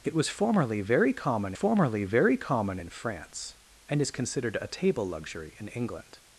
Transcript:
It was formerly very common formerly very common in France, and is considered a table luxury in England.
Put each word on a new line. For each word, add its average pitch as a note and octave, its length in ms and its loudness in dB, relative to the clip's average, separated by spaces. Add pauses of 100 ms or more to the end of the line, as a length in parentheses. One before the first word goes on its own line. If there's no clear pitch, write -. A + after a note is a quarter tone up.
It - 120 -2
was D#3 140 2
formerly D#3+ 520 2
very C#3+ 320 4
common G#2+ 400 -2
formerly C3+ 540 2
very D3 320 4
common G#2 400 0
in F2 140 -10
France, - 640 -10 (320)
and D3 100 0
is C#3 120 0
considered A#2+ 500 -2
a F#2 60 -8
table C#3+ 400 0
luxury D#2 500 -10
in G#2 120 -10
England. A2 500 -8 (200)